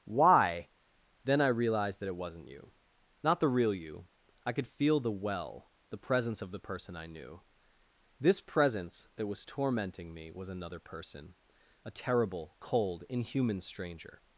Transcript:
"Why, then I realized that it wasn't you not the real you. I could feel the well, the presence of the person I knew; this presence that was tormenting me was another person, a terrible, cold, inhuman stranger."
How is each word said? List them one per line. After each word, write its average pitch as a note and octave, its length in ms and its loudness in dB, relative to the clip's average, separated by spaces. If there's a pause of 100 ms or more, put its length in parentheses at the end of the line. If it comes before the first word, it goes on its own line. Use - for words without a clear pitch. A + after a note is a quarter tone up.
"Why, A2 640 6 (540)
then C#3 180 4
I C#3 60 4
realized A2+ 520 2
that G2+ 80 -4
it F#2 80 -4
wasn't E2+ 340 -8
you C#2 240 -18 (520)
not D#3+ 180 4
the D#3 80 6
real A#2+ 260 4
you. E2+ 320 -10 (380)
I B2 80 -2
could B2+ 140 -4
feel D3 340 2
the A#2 100 0
well, F#2 600 -4 (180)
the G#2+ 80 -10
presence A#2 440 0
of F#2+ 100 -8
the F#2+ 80 -10
person F#2 360 -10
I E2 120 -10
knew; D#2+ 340 -14 (800)
this E3+ 220 4
presence A2 760 2
that A2 100 -2
was G2+ 180 -4
tormenting G#2 680 -2
me D#2+ 180 -12
was F#2+ 180 -10
another F2 300 -8
person, D#2+ 560 -14 (500)
a A2 60 -8
terrible, G2+ 680 0
cold, F#2 500 0
inhuman A#2+ 520 0
stranger." - 600 -12 (160)